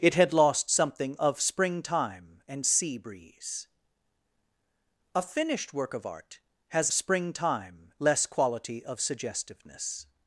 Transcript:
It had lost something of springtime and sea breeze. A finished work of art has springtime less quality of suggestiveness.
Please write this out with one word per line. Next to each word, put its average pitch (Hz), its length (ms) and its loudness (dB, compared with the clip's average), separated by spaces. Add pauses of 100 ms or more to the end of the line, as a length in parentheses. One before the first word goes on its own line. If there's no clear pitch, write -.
It 165 140 4
had 170 180 6
lost 151 380 4
something 143 500 0
of 147 220 2
springtime 143 1040 -2
and 139 180 -8
sea 143 320 0
breeze. 92 720 -14 (1500)
A 180 80 2
finished 302 520 -2
work 139 200 -2
of 110 120 -6
art 80 340 -10 (300)
has 160 220 2
springtime 147 1040 -2
less 143 280 4
quality 120 580 -2
of 127 160 -8
suggestiveness. - 1080 -8 (180)